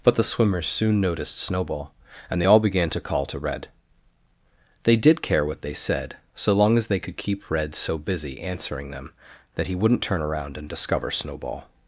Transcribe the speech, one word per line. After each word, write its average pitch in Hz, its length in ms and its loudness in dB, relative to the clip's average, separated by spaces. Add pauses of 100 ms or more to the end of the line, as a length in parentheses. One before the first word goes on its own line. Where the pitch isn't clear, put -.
But 120 120 4
the 113 80 2
swimmers 98 440 2
soon 107 320 2
noticed 85 400 -2
Snowball. 78 520 -4 (380)
And 87 120 0
they 85 60 4
all 104 140 8
began 92 320 2
to 85 100 -4
call 71 260 -2
to - 120 -8
Red. 69 300 -6 (1120)
They 117 140 6
did 151 260 4
care 76 220 2
what 73 180 -6
they 73 100 -6
said, 69 440 -2 (180)
so - 180 0
long 104 240 4
as 113 100 0
they 98 120 0
could 90 180 -8
keep - 320 -4
Red 78 260 -2
so - 220 -2
busy 76 440 -4
answering 87 500 -6
them - 200 -12 (440)
that 85 120 -2
he 92 80 -4
wouldn't 110 280 2
turn 87 180 -2
around 76 360 -4
and 76 120 -10
discover 73 420 0
Snowball. 67 580 -8 (200)